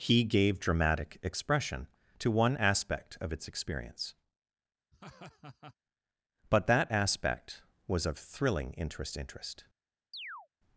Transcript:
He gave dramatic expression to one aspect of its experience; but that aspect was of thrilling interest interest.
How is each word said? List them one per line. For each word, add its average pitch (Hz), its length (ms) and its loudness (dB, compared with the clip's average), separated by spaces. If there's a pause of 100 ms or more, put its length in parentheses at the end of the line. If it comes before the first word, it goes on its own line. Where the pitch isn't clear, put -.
He 120 220 6
gave 101 360 4
dramatic 82 600 2
expression 90 640 -4 (320)
to 120 140 0
one 117 260 2
aspect 98 640 -2
of 85 140 -6
its - 160 -10
experience; - 680 -8 (2250)
but 104 160 4
that 120 260 4
aspect - 720 -2 (260)
was 87 180 0
of 76 120 -2
thrilling 87 560 -2
interest 78 420 -8
interest. - 480 -12 (1120)